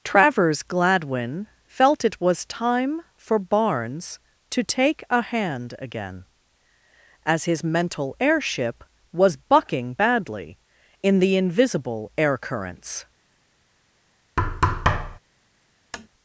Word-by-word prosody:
Travers 190 - +5
Gladwin 175 - 0 0.2
felt 270 +2 +3
it 230 - 0
was 180 -1 +1
time 250 +7 -1
for 220 -1 -1
Barnes 180 - -2 0.3
to 250 - 0
take 270 +6 +1
a 245 -1 +3
hand 150 - -4
again, 100 -8 -10 1.0
as 160 0 +1
his 170 -2 -1
mental 165 -4 -2
airship 250 - 0 0.3
was 185 -2 +4
bucking 135 - +2
badly 195 - 0 0.5
in 195 0 +5
the 190 +1 +4
invisible 175 - 0
air 150 -3 +3
currents. 90 -6 -6
175 Hz, 90 wpm, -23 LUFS, -, 1.0 s, Travers